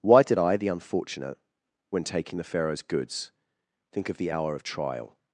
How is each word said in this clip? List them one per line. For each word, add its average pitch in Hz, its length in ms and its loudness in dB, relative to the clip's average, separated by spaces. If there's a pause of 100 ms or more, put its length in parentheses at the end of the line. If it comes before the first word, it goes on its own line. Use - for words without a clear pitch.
Why 120 220 10
did 110 160 2
I, 92 200 2
the 101 120 -2
unfortunate, 82 680 -6 (520)
when 90 140 -2
taking 87 360 -6
the 85 60 -4
pharaoh's 80 400 -4
goods, - 480 -6 (600)
think 101 160 -6
of 92 100 -8
the 87 120 -4
hour 80 260 -2
of 69 80 -10
trial?" 64 540 -6 (160)